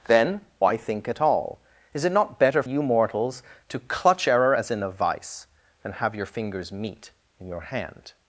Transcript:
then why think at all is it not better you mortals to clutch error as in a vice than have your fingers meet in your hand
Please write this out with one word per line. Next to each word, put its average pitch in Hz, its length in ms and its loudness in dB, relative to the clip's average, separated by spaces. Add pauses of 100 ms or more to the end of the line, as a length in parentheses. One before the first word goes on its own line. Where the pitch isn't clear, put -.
then 120 340 4 (160)
why 101 200 2
think 107 300 -6
at 120 140 -6
all 139 380 0 (340)
is 147 120 -4
it 180 60 2
not 196 280 0
better 135 240 4
you 135 200 -2
mortals 117 580 0 (280)
to 127 100 -6
clutch - 480 2
error 127 260 4
as 117 200 0
in 107 120 -2
a 98 60 -4
vice 92 560 -4 (380)
than 104 100 -8
have 110 220 -4
your 104 120 -6
fingers 98 460 -8
meet 101 380 -10 (280)
in 92 80 -14
your 87 140 -8
hand - 520 -10 (160)